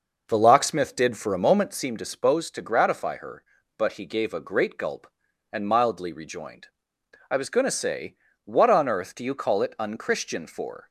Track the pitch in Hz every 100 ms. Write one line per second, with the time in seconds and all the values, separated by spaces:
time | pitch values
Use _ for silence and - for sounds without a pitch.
0 | _ _ _ 110 113 139 - 151 131 -
1 | 123 107 107 92 110 196 196 - 139 113
2 | 92 - 123 160 160 - 87 113 190 160
3 | 80 73 69 64 _ _ _ - 107 -
4 | 90 110 110 85 67 101 202 - 85 69
5 | - _ _ _ _ 113 101 113 120 90
6 | 90 76 78 87 71 60 - _ _ _
7 | _ _ _ 135 135 233 262 - 98 67
8 | 85 _ _ _ - 120 240 190 139 98
9 | 95 - 123 139 - 101 123 - 107 113
10 | - 220 - 98 78 - 67 50 -